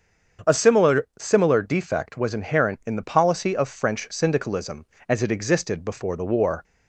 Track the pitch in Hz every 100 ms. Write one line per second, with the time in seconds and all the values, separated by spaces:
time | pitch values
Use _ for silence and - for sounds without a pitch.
0 | _ _ _ - - 151 226 226 165 135
1 | - _ - 208 170 120 101 180 180 104
2 | 107 - 120 110 101 156 113 98 - 107
3 | - 160 170 170 190 185 135 - 120 107
4 | - - 165 151 120 95 - 76 - _
5 | - 123 117 107 107 170 - 90 95 -
6 | 98 85 92 117 90 82 _ _